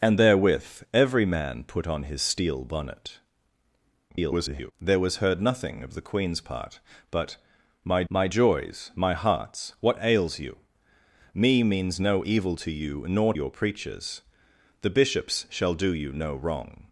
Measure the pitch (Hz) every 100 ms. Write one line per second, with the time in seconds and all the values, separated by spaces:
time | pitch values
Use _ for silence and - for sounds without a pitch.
0 | 113 104 110 98 98 73 - - - 117
1 | 131 127 98 85 71 62 65 87 82 78
2 | 67 73 - - 87 67 62 78 69 -
3 | - - _ _ _ _ _ _ _ _
4 | _ - 80 85 82 69 62 _ 87 95
5 | 92 - 98 90 113 127 71 - 62 69
6 | - 104 92 82 - 62 - - _ -
7 | _ 85 76 - _ _ _ _ 87 90
8 | 90 95 95 101 120 76 - - - -
9 | 92 82 107 76 55 - - - 113 -
10 | 113 113 85 - 67 - _ _ _ _
11 | _ _ _ 92 120 127 113 95 92 85
12 | 98 98 90 110 92 82 85 76 76 71
13 | 73 98 110 78 67 - 107 98 - 50
14 | - - _ _ _ _ _ _ 104 110
15 | 135 87 - - - - 90 85 95 82
16 | 71 71 78 69 80 73 - - -